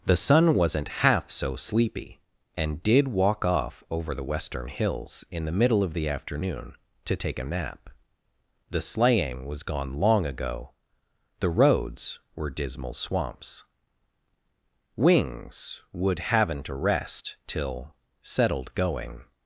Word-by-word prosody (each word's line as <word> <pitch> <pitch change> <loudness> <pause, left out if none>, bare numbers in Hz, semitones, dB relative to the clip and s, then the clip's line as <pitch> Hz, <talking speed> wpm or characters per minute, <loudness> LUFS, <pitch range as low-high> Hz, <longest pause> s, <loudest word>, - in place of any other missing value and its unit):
The 90 - +4
sun 160 +2 +8
wasn't 80 -3 +2
half - - +2
so 65 0 +3
sleepy, 110 - 0 0.4
and 75 0 -3
did 130 +8 +4
walk 105 -3 0
off 90 0 -2
over 80 -3 -4
the 65 - -7
western 65 -4 -3
hills - - -3
in 85 -3 -6
the 80 - -4
middle 110 +2 +3
of 90 -5 -4
the 80 -2 -3
afternoon 75 +5 -6 0.3
to - - 0
take - - -3
a - - -6
nap. - - -7 0.8
The - - -3
sleighing 100 - +3
was 75 +2 -3
gone 70 -2 -6
long 105 -1 +3
ago. 65 -2 -7 0.7
The 90 - 0
roads 85 - +2 0.2
were 75 -1 -5
dismal 65 -2 -6
swamps. - - 0 1.3
"Wings" - - +2
would 90 -1 -1
haven't 85 - 0
a - - -6
rest 70 - +1
till 65 +5 -5 0.3
"settled 65 -2 +1
going." 80 -9 -4
80 Hz, 135 wpm, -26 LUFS, 70-95 Hz, 1.3 s, sun